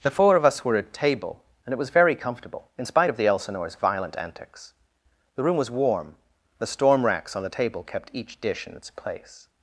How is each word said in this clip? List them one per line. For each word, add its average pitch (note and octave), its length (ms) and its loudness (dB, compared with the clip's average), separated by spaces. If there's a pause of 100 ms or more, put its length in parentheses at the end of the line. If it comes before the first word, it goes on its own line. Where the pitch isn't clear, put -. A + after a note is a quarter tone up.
The C#3 80 2
four G3 240 6
of D#3+ 80 4
us C#3+ 220 4
were A#2+ 120 2
at G2 160 -4
table, A2 500 -2 (220)
and B2 80 -6
it B2+ 40 -4
was C3 140 -6
very E3+ 240 4
comfortable, - 540 -10 (100)
in B2+ 80 -6
spite E3 260 2
of A#2+ 80 -4
the A2 80 0
Elsinore's G2 520 0
violent F#2+ 420 -2
antics. - 540 -12 (640)
The C3 60 -4
room E3+ 140 2
was B2 140 -2
warm. G#2+ 460 -2 (420)
The A#2 80 -4
storm C3+ 380 4
racks F#2+ 300 -2
on F#2+ 80 -6
the F#2+ 60 -6
table F#2+ 380 -4
kept - 280 -10
each - 280 -12
dish G2+ 260 -4
in - 80 -16
its - 160 -18
place. - 580 -12 (140)